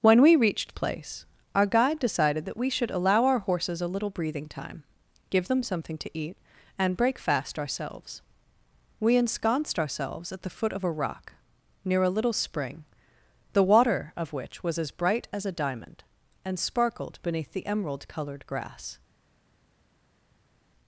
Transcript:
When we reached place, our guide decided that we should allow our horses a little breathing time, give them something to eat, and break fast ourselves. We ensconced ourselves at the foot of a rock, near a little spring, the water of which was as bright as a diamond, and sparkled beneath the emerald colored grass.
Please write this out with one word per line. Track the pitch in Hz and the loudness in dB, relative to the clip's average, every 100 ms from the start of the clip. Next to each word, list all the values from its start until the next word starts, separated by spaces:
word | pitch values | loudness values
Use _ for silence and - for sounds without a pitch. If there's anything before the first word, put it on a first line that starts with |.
When | 220 233 | 8 10
we | 294 | 8
reached | 330 220 - - | 8 4 0 -10
place, | - - - - - - _ _ | -4 -4 -4 -10 -16 -18 _ _
our | 196 202 | 0 4
guide | - 262 311 | 4 2 0
decided | 233 - 151 151 175 | -2 2 2 2 -4
that | - | -4
we | 254 | -4
should | - 226 | -2 -2
allow | 180 185 214 254 | 0 2 4 4
our | 254 | 2
horses | 190 180 - 170 | 0 -2 -2 -4
a | 175 | -4
little | 190 208 | -2 -4
breathing | 196 160 151 151 | -2 -2 -4 -8
time, | - - 160 - _ _ _ _ | -10 -12 -14 -18 _ _ _ _
give | 185 180 | 0 2
them | 262 | 0
something | 247 170 - 156 | 0 -4 -4 -8
to | - 160 | -6 -6
eat, | 151 - _ - - - | -6 -8 _ -20 -20 -2
and | 185 180 | -2 2
break | 247 262 | 0 0
fast | - 139 - - | 0 0 -2 -8
ourselves. | 143 - 151 - - - _ _ _ _ _ _ _ _ | -6 -6 -8 -10 -14 -18 _ _ _ _ _ _ _ _
We | 220 247 | 4 4
ensconced | 240 - 220 262 302 - | 2 0 0 0 -2 -2
ourselves | 151 - 139 160 170 | -2 -4 -6 -8 -10
at | - | -10
the | 180 | -10
foot | - 220 | -4 -4
of | 202 180 | -2 -4
a | |
rock, | 156 127 - - - _ _ _ _ | -2 -4 -4 -18 -20 _ _ _ _
near | 185 185 | 0 2
a | 185 | 2
little | 196 240 | 2 0
spring, | 226 - 160 131 156 151 _ _ _ _ _ _ | -2 -4 -6 -6 -8 -18 _ _ _ _ _ _
the | 202 | 2
water | 190 214 254 165 151 - | 6 6 6 0 -4 -8
of | 165 | -6
which | 139 - - | -6 -8 -6
was | 175 165 | -4 -2
as | 156 | -6
bright | - 175 226 - | -2 0 0 -4
as | 202 196 | -6 -6
a | |
diamond, | 170 143 123 90 - _ _ _ _ 190 | -4 -4 -4 -12 -20 _ _ _ _ -6
and | 185 | -4
sparkled | - - 240 - 147 - | -2 0 0 0 -10 -6
beneath | 175 165 156 | -4 -4 -4
the | 185 - | -6 -4
emerald | 214 180 139 - | -2 -2 -6 -8
colored | - 147 139 - | -8 -8 -8 -8
grass. | 135 - - - - _ _ _ _ _ _ _ _ _ _ _ _ _ _ _ _ _ _ | -6 -6 -12 -14 -16 _ _ _ _ _ _ _ _ _ _ _ _ _ _ _ _ _ _